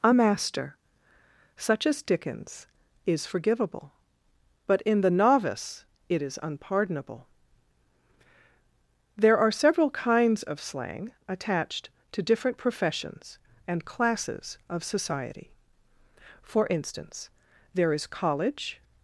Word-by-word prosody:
A 230 +2 +8
master, 220 -4 +3 0.8
such 220 +4 +1
as 300 -1 +2
Dickens, - - -4 0.4
is 160 -4 0
forgivable, 190 - -1 0.7
but 195 0 +3
in 210 -1 +3
the 190 - +5
novice 230 +10 +3 0.2
it 170 -4 0
is 135 -2 -6
unpardonable. 160 +1 -4 1.9
There 220 +1 +7
are 220 +1 +5
several 305 +6 +5
kinds 235 -4 +3
of 150 0 -8
slang 160 - -8 0.2
attached 185 -3 -3 0.2
to 200 - -3
different 240 +5 +1
professions 190 -10 -3 0.3
and 170 -2 -3
classes 235 -2 -2
of 170 -1 -5
society. 205 - -5 0.9
For 220 -2 +1
instance, 165 -5 -6 0.4
there 170 -4 +3
is 150 +1 -2
college 165 - -2
205 Hz, 105 wpm, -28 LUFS, 165-230 Hz, 1.9 s, A